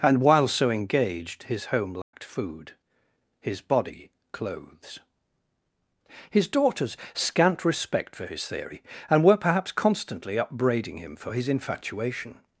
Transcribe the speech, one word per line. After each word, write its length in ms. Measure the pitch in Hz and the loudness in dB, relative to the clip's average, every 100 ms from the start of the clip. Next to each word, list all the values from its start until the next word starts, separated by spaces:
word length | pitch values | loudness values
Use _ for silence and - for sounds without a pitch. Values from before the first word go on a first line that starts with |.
And 160 | 143 135 | 6 6
while 280 | 135 156 131 | 6 6 4
so 240 | - 127 | 2 0
engaged 720 | 110 98 143 110 85 85 - | 0 0 0 0 -4 -10 -16
his 220 | - 110 | -8 -8
home 280 | - 123 95 | -2 -4 -2
lacked 300 | 90 - - | -8 -12 -18
food, 500 | - - 95 80 78 - _ _ _ _ _ _ | -10 -8 -8 -10 -18 -20 _ _ _ _ _ _
his 220 | - 98 | -8 -8
body 480 | _ 131 - - - _ _ | _ 0 0 -12 -20 _ _
clothes. 680 | - 107 80 71 76 - - _ _ _ _ _ _ _ _ _ _ _ - - | -8 -6 -8 -12 -20 -20 -20 _ _ _ _ _ _ _ _ _ _ _ -20 2
His 180 | 208 185 | 2 4
daughters 500 | 277 277 - 123 - - | 2 2 2 -6 -6 -12
scant 500 | - - - 175 180 | -6 -2 4 4 4
respect 520 | 170 151 - 110 - | -2 -2 -2 -4 -4
for 100 | - | -12
his 200 | 87 80 - | -10 -10 -8
theory 340 | 78 73 - - - - | -8 -8 -14 -18 -20 2
and 140 | 156 | 6
were 140 | 165 214 | 6 6
perhaps 340 | 175 180 - | 2 0 -2
constantly 680 | - 214 208 - 101 98 107 | 0 2 0 -4 -10 -4 -2
upbraiding 580 | - 113 127 120 98 82 | -2 0 2 2 -2 -10
him 180 | 82 | -12
for 180 | 76 - | -10 -6
his 140 | 113 127 | -4 -2
infatuation. 920 | 139 - - - 101 120 123 120 - _ _ | -2 -2 -8 -8 -6 -6 -6 -12 -16 _ _